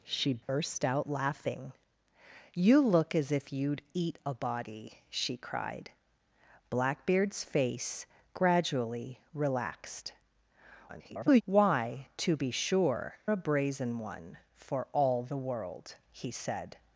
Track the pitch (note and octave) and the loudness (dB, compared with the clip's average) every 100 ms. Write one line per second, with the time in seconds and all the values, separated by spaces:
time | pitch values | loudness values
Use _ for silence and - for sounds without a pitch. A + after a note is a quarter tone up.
0 | - - C#3+ A#2+ - C3+ E3+ - C3+ C3+ | -6 -2 -2 -2 -2 -4 -4 -4 -2 0
1 | C#3+ C#3+ C3+ C#3+ - B2 C3+ - _ _ | -2 -2 -2 -2 -6 -6 -12 -18 _ _
2 | _ _ - - - F3 F#3 C#4 C4 E3+ | _ _ -20 -20 -10 2 6 8 8 6
3 | D#3 E3+ C#3 C#3+ - C3+ C#3+ C#3+ _ F3+ | 4 0 0 -2 -2 -2 -2 -2 _ -2
4 | E3+ - D3 B2+ B2 A#2+ A#2 A2 A2+ - | -2 -4 -8 -4 -4 -4 -6 -12 -14 -18
5 | _ - - B2 - A#2+ A2 - - _ | _ -6 -4 -6 -6 -6 -6 -8 -14 _
6 | _ _ _ _ _ - _ B2 B2+ D3 | _ _ _ _ _ -20 _ 0 0 0
7 | - F#3 G3 - - D3+ B2 B2 - - | 2 2 2 -4 -2 0 2 -2 -8 -10
8 | - _ _ - F3+ F3 D#3+ C#3 A#2 A#2+ | -16 _ _ 0 4 4 2 -2 -2 -6
9 | A#2+ B2+ _ D3 C#3+ B2+ G2 - - - | -8 -14 _ -2 0 0 -2 -8 -14 -14
10 | - - _ _ _ _ - - - - | -14 -18 _ _ _ _ -20 -20 -18 -18
11 | - - - B3+ - G3 G3+ C#3 A#2 B2+ | -12 -2 6 6 6 4 6 2 0 -6
12 | C3 - - D#3 C3+ - - F#3+ E3+ A#2 | -12 -4 0 0 0 -2 0 2 2 0
13 | - - - G#3 D3+ C#3+ C#3 C3+ B2 A#2 | -4 -8 -4 -2 2 2 2 -2 -4 -4
14 | G#2+ - E2+ D3 _ _ - C3+ A#2+ D3 | -6 -10 -14 -18 _ _ -6 -6 -2 0
15 | C3+ B2 B2 C#3+ C3 A#2+ F2+ - - - | 2 0 -2 -6 -4 -4 -6 -10 -14 -20
16 | _ - C3 - - G2+ F2 - _ | _ -12 -10 -8 -6 -6 -8 -16 _